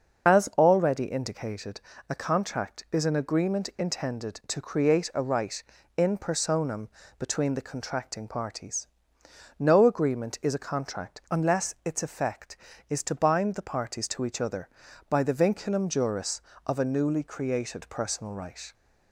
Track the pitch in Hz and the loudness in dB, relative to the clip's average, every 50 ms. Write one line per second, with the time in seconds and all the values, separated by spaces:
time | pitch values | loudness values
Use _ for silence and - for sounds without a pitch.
0 | _ _ _ _ _ 175 185 202 196 - - - 156 170 185 196 175 151 135 135 | _ _ _ _ _ 8 8 8 6 4 4 6 8 8 8 6 4 2 2 0
1 | 127 - - 131 127 110 101 - - 110 107 98 - 101 101 - _ - - - | -2 -4 -4 -4 -4 -6 -8 -6 -6 -6 -6 -6 -10 -12 -12 -12 _ -20 -20 -20
2 | - - 139 - - - 156 185 196 - - 120 101 - _ - - _ - 160 | -8 -8 -8 -6 -2 0 0 0 0 -2 -4 -4 -4 -4 _ -20 -8 _ -2 0
3 | 151 160 151 151 139 - 156 160 175 - 196 202 190 - _ - 175 180 - - | 2 2 0 0 0 2 2 2 2 2 0 -2 -2 -6 _ -4 -2 -2 -2 -2
4 | - 127 120 117 117 110 104 - _ - - 143 - - - 156 143 147 156 170 | -4 -4 -4 -4 -6 -8 -8 -10 _ -8 -8 -8 -8 -2 0 4 6 6 6 4
5 | 175 - - 143 131 131 135 120 110 98 - - - - - - _ _ _ - | 2 -2 -4 -2 0 0 0 0 0 -2 -6 -12 -14 -16 -20 -20 _ _ _ 2
6 | 175 185 208 196 - - 160 - - - 160 160 156 139 110 107 110 - _ - | 2 2 2 -2 -2 -4 -2 -2 0 0 0 0 0 -2 -4 -6 -8 -12 _ -20
7 | - - _ _ 127 - - - 147 139 135 127 - - - 127 - - - 131 | -20 -20 _ _ -6 -4 -2 0 0 0 0 -2 -4 -6 -10 -10 -8 -4 -4 -4
8 | - _ - 110 110 107 - 120 113 107 - - - 101 - - - _ _ _ | -4 _ -12 -12 -12 -6 -6 -6 -6 -6 -8 -12 -12 -8 -8 -8 -8 _ _ _
9 | _ _ _ _ _ - - - - - _ - 143 151 160 190 226 240 - - | _ _ _ _ _ -20 -20 -20 -20 -20 _ 0 4 6 8 8 8 6 6 4
10 | 156 139 127 120 117 113 - - - 147 135 139 - - 147 139 139 - - - | 0 0 0 -2 -6 -8 -8 -2 -2 -2 -2 -2 -4 -4 -4 -4 -4 -6 -8 -10
11 | 90 - _ - _ _ 170 165 160 165 175 190 - - - _ _ 165 - - | -10 -10 _ -20 _ _ -2 0 2 2 2 2 0 -6 -10 _ _ -6 -4 -4
12 | - 151 - - 143 117 - - - _ - _ - - - - _ _ 147 143 | -8 -8 -4 -2 -2 -2 -2 -6 -18 _ -20 _ -20 -20 -20 -20 _ _ -4 -4
13 | - - 151 - 160 156 160 175 196 208 190 202 - - - 127 117 - - 113 | -2 -4 0 2 4 4 4 4 2 0 -2 -4 -8 -6 -4 -4 -4 -4 -6 -8
14 | 110 - - - 127 120 - - 123 110 101 95 85 _ _ - - - - - | -6 -6 -4 -4 -4 -4 -2 -2 -4 -2 -2 -6 -10 _ _ -20 -20 -20 -20 -20
15 | _ _ 147 143 139 139 135 139 170 196 208 - - 208 196 196 190 180 - 139 | _ _ 2 2 2 2 4 4 4 4 4 0 -4 -2 -2 0 -2 0 0 0
16 | 123 113 104 98 95 - - - _ - - - _ - 139 135 131 131 135 143 | 0 2 0 -2 -4 -6 -8 -8 _ -20 -20 -10 _ -4 -2 0 0 0 0 0
17 | 147 147 151 151 147 - - - 139 127 127 123 120 - - 98 - _ - - | 0 2 0 -2 -4 -6 -6 -6 -2 -2 -2 -2 -2 -6 -10 -12 -14 _ -6 -6
18 | 113 104 - - 110 104 101 98 92 87 - - - - - _ _ _ _ _ | -4 -4 -4 -8 -8 -8 -8 -8 -10 -12 -14 -16 -18 -18 -18 _ _ _ _ _
19 | _ _ | _ _